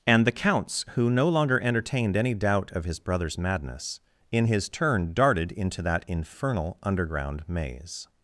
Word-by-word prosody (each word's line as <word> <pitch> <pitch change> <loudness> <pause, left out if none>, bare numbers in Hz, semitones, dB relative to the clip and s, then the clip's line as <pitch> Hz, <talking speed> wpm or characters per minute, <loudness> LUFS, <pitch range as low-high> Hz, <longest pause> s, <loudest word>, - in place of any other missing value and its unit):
And 115 0 +7
the - - +7
counts, 195 +11 +1
who 120 -2 +2
no 125 +5 +4
longer 150 -6 +4
entertained 115 -3 0
any 120 +4 +2
doubt 100 -1 +1
of 90 -3 -5
his 85 -2 -5
brother's 90 -3 -3
madness, 85 -8 -4 0.3
in 115 0 +3
his 105 -5 +1
turn 85 -2 0
darted 80 +1 +4
into 95 -3 -4
that 85 -1 0
infernal 90 - -4
underground 80 -7 -3
maze. 80 -1 -7
95 Hz, 160 wpm, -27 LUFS, 85-115 Hz, 0.3 s, And